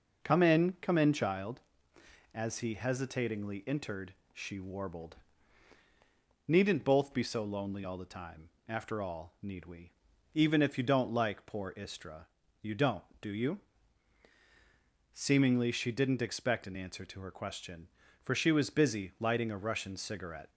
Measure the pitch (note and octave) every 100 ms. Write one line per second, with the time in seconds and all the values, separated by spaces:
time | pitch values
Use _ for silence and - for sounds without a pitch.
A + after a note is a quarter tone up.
0 | _ _ - D#3+ E3+ D#3+ F3+ F#3 - E3+
1 | D3 D3 G2+ F#2+ G2 B2+ _ _ _ -
2 | - - _ A2+ A2+ - A#2 G2+ A#2+ B2+
3 | C3 C3+ A#2 G#2+ G2+ G2+ B2+ D3 - G2
4 | F#2 - _ - - G2+ F#2+ F#2+ F#2+ E2+
5 | E2 - _ _ _ _ - - _ _
6 | _ _ _ _ - E3+ G3+ D#3+ - C#3
7 | C3+ - A#2 A#2 G#2 G2+ G2 G2 F#2+ F#2
8 | F#2 - E2+ E2 D#2+ _ - A2+ - A2
9 | F#2+ E2 F2 _ G2+ F#2 E2 E2+ F2 _
10 | _ _ _ D#3 D#3 D#3 C#3+ C#3+ B2 C3+
11 | G#2+ A#2 A2 G2 - G#2+ F#2+ F#2+ G2+ -
12 | E2+ D#2 F2+ _ _ _ G#2+ G#2 C#3 F#2
13 | - _ G#2+ G#2 B2+ G3+ _ _ _ _
14 | _ _ - _ _ _ _ _ _ _
15 | _ - - C#3 C3+ B2 A#2+ - B2 A2+
16 | C3+ A#2+ A2 - B2+ A2+ - F#2 F#2 -
17 | F#2 G2 F#2+ - G2+ - - E2+ F2 _
18 | _ _ - B2 E3+ D3+ C3+ - D3 A2
19 | F#2+ _ A2+ A#2+ A2+ G2+ G#2+ A2 G2 F#2+
20 | - G#2 F2+ D#2 -